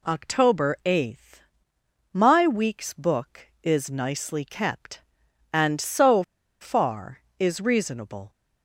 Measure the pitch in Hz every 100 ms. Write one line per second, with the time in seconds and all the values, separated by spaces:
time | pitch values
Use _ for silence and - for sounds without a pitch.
0 | - 160 - - 247 175 143 - 180 180
1 | 120 117 _ - _ _ _ _ _ _
2 | _ 185 226 330 349 214 220 - - -
3 | 170 135 123 - - _ 165 151 135 135
4 | 127 143 - 156 143 - 180 117 - -
5 | _ _ _ _ _ 156 151 151 - -
6 | 269 220 180 _ _ _ - 240 143 107
7 | 98 131 _ _ 185 170 214 233 - 120
8 | 107 104 98 _ _ _